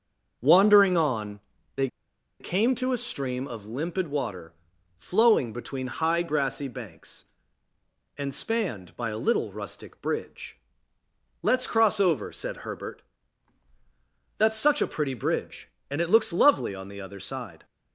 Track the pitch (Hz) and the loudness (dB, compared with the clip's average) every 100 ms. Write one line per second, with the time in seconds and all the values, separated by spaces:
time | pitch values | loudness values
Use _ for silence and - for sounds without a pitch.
0 | _ _ _ _ 127 180 208 208 196 180 | _ _ _ _ 6 6 8 6 6 4
1 | 151 113 104 101 _ _ _ - 135 _ | 2 0 -6 -10 _ _ _ -2 -2 _
2 | _ _ _ _ - 185 233 254 254 247 | _ _ _ _ -4 0 2 2 0 0
3 | - - 131 127 139 117 101 123 170 196 | 0 -2 -2 -2 -4 -6 -6 -4 -4 -2
4 | 165 143 117 92 82 _ _ _ _ _ | -2 -2 -2 -6 -12 _ _ _ _ _
5 | - 190 233 196 120 110 - 135 127 - | -2 4 6 4 2 -6 -6 -4 -4 -2
6 | 160 170 175 151 135 - 139 123 104 82 | 0 0 0 0 0 -2 -4 -6 -10 -12
7 | - - - _ _ _ _ _ _ _ | -12 -12 -14 _ _ _ _ _ _ _
8 | _ - 139 135 - 226 190 104 90 - | _ -8 -4 -4 -2 -2 -2 -6 -10 -6
9 | 117 107 156 208 110 101 101 - 104 - | -4 -2 0 0 -2 -6 -8 -8 -12 -8
10 | 151 139 - - - - _ _ _ _ | -4 -4 -6 -16 -16 -18 _ _ _ _
11 | _ _ _ _ 190 254 - 226 220 170 | _ _ _ _ 0 0 0 2 2 4
12 | 190 135 95 - - 98 113 98 101 - | 2 0 -4 -4 -6 -6 -8 -6 -8 -10
13 | _ _ _ _ _ _ _ - _ _ | _ _ _ _ _ _ _ -20 _ _
14 | _ _ _ _ 214 220 294 294 165 - | _ _ _ _ 2 4 4 4 -2 0
15 | 143 123 147 151 - - - _ _ 143 | -2 0 0 -2 -4 -16 -18 _ _ -4
16 | 165 214 - 170 277 175 117 95 98 101 | 2 4 4 4 4 4 -4 -4 -8 -8
17 | 95 98 - 135 107 82 - _ _ | -10 -8 -6 -6 -8 -14 -20 _ _